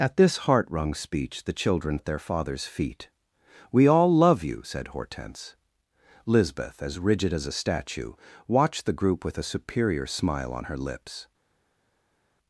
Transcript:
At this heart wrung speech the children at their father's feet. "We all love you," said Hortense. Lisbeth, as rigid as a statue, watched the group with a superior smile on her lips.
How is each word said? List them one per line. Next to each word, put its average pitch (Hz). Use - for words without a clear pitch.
At 131
this 185
heart 127
wrung 78
speech -
the 90
children 76
at 73
their 76
father's 76
feet. -
"We 131
all 170
love 156
you," 57
said -
Hortense. -
Lisbeth, 95
as 71
rigid 95
as 76
a 71
statue, 67
watched 135
the 101
group 90
with 80
a 76
superior 90
smile 71
on 62
her 73
lips. -